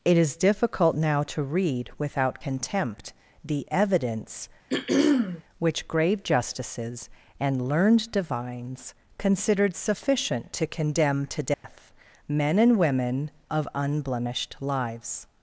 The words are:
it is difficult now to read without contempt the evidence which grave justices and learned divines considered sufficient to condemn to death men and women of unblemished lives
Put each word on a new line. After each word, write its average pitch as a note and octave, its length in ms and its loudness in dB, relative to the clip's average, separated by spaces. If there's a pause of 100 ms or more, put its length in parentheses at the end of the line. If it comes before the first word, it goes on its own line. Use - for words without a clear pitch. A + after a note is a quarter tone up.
it F3+ 140 6
is D#3+ 180 2
difficult F#3+ 600 2
now D3+ 280 2
to D3 200 -4
read C#3 560 -2
without C3+ 420 -2
contempt C3+ 760 -4 (300)
the C#3+ 280 -4
evidence D3 760 -2 (1120)
which E3 300 -2
grave E3+ 340 0
justices A#2+ 840 -2 (280)
and C3+ 300 0
learned G#3 460 4
divines B2 800 -6 (240)
considered G3 580 2
sufficient - 760 -2
to D#3+ 140 -2
condemn D3 600 0
to - 160 -6
death - 480 -6 (380)
men D3+ 300 2
and A#3 200 6
women C3+ 500 0 (220)
of D3+ 240 0
unblemished C#3 840 -2
lives B2+ 680 -6 (160)